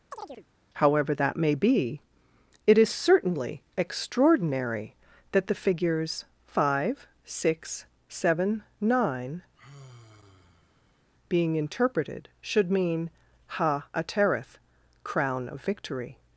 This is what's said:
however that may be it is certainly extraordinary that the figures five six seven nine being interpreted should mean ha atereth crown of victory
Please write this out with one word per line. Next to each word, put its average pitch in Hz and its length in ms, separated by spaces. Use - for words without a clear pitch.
however 147 400
that 139 220
may 156 180
be 151 460
it 214 140
is 226 100
certainly 175 760
extraordinary 151 1160
that 190 140
the 202 80
figures 160 720
five 147 600
six - 640
seven 190 540
nine 170 640
being 170 260
interpreted 156 760
should 185 300
mean 170 400
ha 147 480
atereth 165 640
crown 131 460
of 143 120
victory 135 560